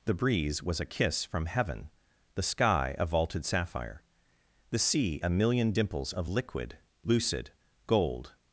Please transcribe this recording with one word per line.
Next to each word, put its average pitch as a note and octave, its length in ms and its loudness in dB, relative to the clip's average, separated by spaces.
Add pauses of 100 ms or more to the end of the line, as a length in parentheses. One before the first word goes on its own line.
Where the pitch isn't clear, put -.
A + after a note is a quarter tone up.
The A2 80 2
breeze F2 500 2
was F2 160 -2
a D#2 60 -2
kiss - 380 0
from E2 220 -4
Heaven, E2+ 440 -4 (460)
the G2 80 -2
sky D2 540 2
a F2 80 2
vaulted E2 400 0
sapphire, B1+ 560 -4 (720)
the A#2 80 0
sea F#2+ 440 0
a F2 60 0
million A2+ 440 4
dimples G2 420 -2
of F2 180 -4
liquid, D#2 500 -4 (260)
lucid, A2 480 0 (340)
gold.... C#2 480 0 (180)